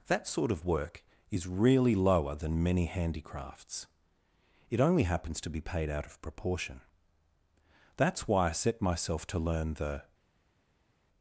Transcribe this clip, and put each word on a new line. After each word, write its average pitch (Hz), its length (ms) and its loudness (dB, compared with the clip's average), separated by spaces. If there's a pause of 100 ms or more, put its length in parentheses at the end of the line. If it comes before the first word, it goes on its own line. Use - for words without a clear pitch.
That - 200 -2
sort 143 240 -2
of 82 140 -2
work 78 380 -2 (260)
is 90 180 -4
really 120 480 4
lower 92 400 4
than 80 280 0
many 90 220 4
handicrafts; 78 1000 -6 (840)
it 113 100 2
only 160 220 4
happens 82 380 -2
to - 80 -8
be 78 120 -4
paid 78 300 -4
out 73 160 -4
of - 140 -20
proportion. 78 600 -6 (1160)
That's - 320 0
why 92 220 4
I - 20 -6
set - 280 -2
myself 87 460 -2
to 87 140 -2
learn 80 340 -2
the 73 340 -6 (1120)